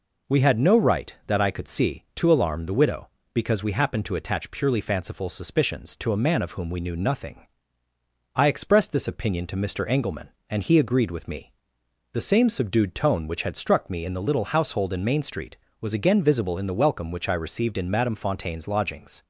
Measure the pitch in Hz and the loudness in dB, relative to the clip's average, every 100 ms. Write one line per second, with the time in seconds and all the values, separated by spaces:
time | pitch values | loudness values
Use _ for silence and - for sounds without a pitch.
0 | _ _ _ 139 135 113 147 226 143 80 | _ _ _ 2 4 4 4 6 4 2
1 | 62 - - 104 98 - - - 107 71 | -2 -16 -2 2 2 0 -4 0 0 -2
2 | _ - - 127 85 78 82 104 139 65 | _ -2 4 4 2 -2 -2 2 2 0
3 | - _ _ 120 113 110 107 95 143 110 | -10 _ _ -4 0 -2 0 -2 -2 -2
4 | - 87 - 90 - - 139 117 - 98 | -2 -4 -2 -4 -4 -4 0 0 -2 -4
5 | - - 92 - 90 - - 65 - - | -4 -8 -6 -6 -2 0 0 -4 -8 -4
6 | 120 104 135 156 90 - 85 90 87 85 | -2 0 2 0 -2 -6 -4 -4 -4 -2
7 | 101 139 76 - _ _ _ _ _ _ | -2 -2 -8 -14 _ _ _ _ _ _
8 | _ _ _ - 147 - - 208 - 135 | _ _ _ 0 2 2 4 4 4 0
9 | - - 110 87 87 95 101 - 90 135 | -2 -2 -2 -2 -2 -2 -2 -2 0 0
10 | 113 82 - _ _ 107 - 165 117 127 | 0 -6 -12 _ _ -4 4 4 4 2
11 | 98 85 - 78 - _ _ _ _ _ | 0 -2 -6 -10 -10 _ _ _ _ _
12 | _ - - 214 247 - 107 113 98 - | _ 0 4 4 4 2 2 2 2 0
13 | 151 95 78 82 98 - - 196 - 87 | 0 0 -2 -4 -6 -6 0 0 0 -6
14 | 87 92 104 135 104 156 156 110 95 90 | -4 -4 -2 -2 0 -2 0 -2 -2 -2
15 | 101 147 - - 69 - _ _ 110 107 | 0 -2 -2 -8 -10 -16 _ _ -4 0
16 | 165 208 147 127 92 87 98 92 147 - | 2 4 4 2 0 -2 -2 0 0 0
17 | 82 87 - 90 80 - 87 98 90 107 | -6 -4 -2 -2 -2 -2 -2 -2 -2 0
18 | 123 107 101 95 92 82 104 104 98 73 | 0 -2 -4 -4 -6 -6 -4 -2 -2 -6
19 | - - | -10 -12